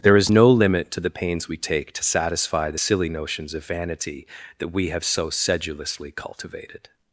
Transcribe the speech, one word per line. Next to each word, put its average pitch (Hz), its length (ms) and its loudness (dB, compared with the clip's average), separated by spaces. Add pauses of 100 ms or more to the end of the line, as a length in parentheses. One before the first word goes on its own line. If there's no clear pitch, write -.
There 101 140 8
is 101 140 4
no 110 200 8
limit 98 440 4
to - 80 -6
the 85 180 -6
pains 87 320 -4
we 80 80 -6
take 76 360 -4
to - 100 -8
satisfy 82 680 -2
the 78 100 -6
silly 92 320 0
notions 78 460 -8
of 76 100 -8
vanity 82 640 -8 (320)
that 85 120 -6
we 90 200 -2
have 85 140 -4
so 80 260 -2
sedulously 76 800 -4
cultivated. - 800 -14 (240)